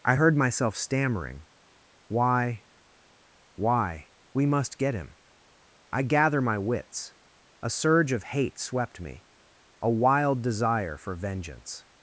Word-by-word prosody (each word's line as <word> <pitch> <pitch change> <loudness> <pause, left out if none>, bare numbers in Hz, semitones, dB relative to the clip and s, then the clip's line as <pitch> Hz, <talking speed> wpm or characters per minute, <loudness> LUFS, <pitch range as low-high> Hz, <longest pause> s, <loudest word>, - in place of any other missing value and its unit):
I 125 - +5
heard 155 +3 +6
myself 125 -5 +2
stammering, 105 - -2 0.6
"Why 120 -1 +1 0.9
why 105 -7 -1 0.2
we 135 +2 +2
must 145 -3 0
get 135 0 0
him!" 95 -7 -9 0.7
I 130 - 0
gather 150 +2 +4
my 110 -4 +1
wits; 110 +4 -4 0.5
a 115 - -4
surge 155 +2 +4
of 115 -6 -2
hate 130 +2 -3
swept 120 -7 -4
me; 85 - -14 0.5
a 110 - +1
wild 135 +3 +4
desire 115 - 0
for 95 +5 -8
vengeance. 85 -9 -9
120 Hz, 125 wpm, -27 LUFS, 105-135 Hz, 0.9 s, heard